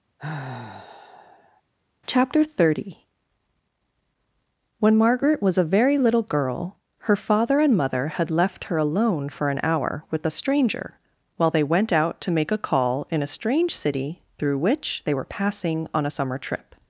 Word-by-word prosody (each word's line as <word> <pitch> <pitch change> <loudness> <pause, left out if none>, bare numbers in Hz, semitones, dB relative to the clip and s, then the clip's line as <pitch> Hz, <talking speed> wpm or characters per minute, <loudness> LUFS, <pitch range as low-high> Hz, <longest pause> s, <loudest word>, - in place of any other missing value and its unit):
CHAPTER 260 +5 +3
thirty 195 - 0 1.8
When 220 0 +5
Margaret 250 +7 +3
was 190 -3 +1
a 180 - +4
very 235 - +3
little 235 -3 +3
girl 150 - -3 0.2
her 210 -2 +2
father 230 +8 +2
and 295 -6 +5
mother 135 -4 0
had 165 +1 -2
left 175 +4 0
her 175 - -4
alone 155 0 0
for 145 0 -3
an 140 0 -3
hour 155 -1 -1
with 160 0 -4
a 160 - +1
stranger 270 - 0 0.4
while 165 -1 +3
they 160 -1 +2
went 175 +8 +1
out 160 +1 +1
to 185 - -1
make 160 +2 0
a 215 - +2
call 135 -7 -1
in 160 -3 -1
a - - -5
strange 295 - 0
city 145 +3 -3 0.2
through 140 -1 -1
which 230 - -1
they 150 - +1
were 135 -2 -3
passing 185 -6 -3
on 155 -1 0
a 145 - -2
summer 135 -2 -4
trip. - - -8
170 Hz, 155 wpm, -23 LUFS, 150-225 Hz, 1.8 s, When